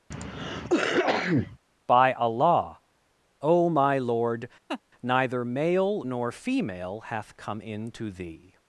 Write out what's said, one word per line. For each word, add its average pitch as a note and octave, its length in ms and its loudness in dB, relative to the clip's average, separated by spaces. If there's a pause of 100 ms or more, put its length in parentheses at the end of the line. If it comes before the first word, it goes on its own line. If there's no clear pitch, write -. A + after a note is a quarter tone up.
(1900)
By C3 280 6
Allah, A#2 640 2 (640)
O E3+ 260 4
my C#3 300 4
lord, A#2 500 -2 (560)
neither B2 420 0
male F3 580 0
nor B2 280 -4
female G#2+ 720 -4
hath - 360 -8
come G#2+ 240 -8
in G#2+ 300 -8
to A2 220 -8
thee!" F2+ 420 -12 (140)